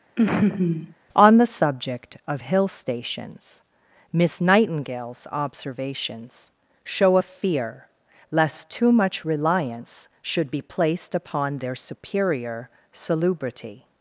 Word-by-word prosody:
On 215 Hz, +3 st, +10 dB
the 240 Hz, -, +6 dB
subject 130 Hz, -, -3 dB
of 145 Hz, -3 st, -5 dB
"Hill 190 Hz, +10 st, +1 dB
Stations," 120 Hz, -9 st, -8 dB, 0.5 s
Miss 170 Hz, -1 st, +2 dB
Nightingale's 150 Hz, -, +2 dB
"Observations" 135 Hz, -4 st, -6 dB, 0.3 s
show 185 Hz, -1 st, +4 dB
a 185 Hz, -, +5 dB
fear 175 Hz, -, -4 dB, 0.4 s
lest 160 Hz, 0 st, 0 dB
too 240 Hz, +5 st, +3 dB
much 195 Hz, -7 st, +2 dB
reliance 155 Hz, -6 st, -2 dB
should 165 Hz, -6 st, -1 dB
be 150 Hz, -, -4 dB
placed 170 Hz, +4 st, -2 dB
upon 145 Hz, -5 st, -3 dB
their 130 Hz, 0 st, -6 dB
superior 125 Hz, -, -4 dB, 0.2 s
salubrity. 160 Hz, -, -3 dB
155 Hz, 100 wpm, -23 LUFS, 125-185 Hz, 0.5 s, On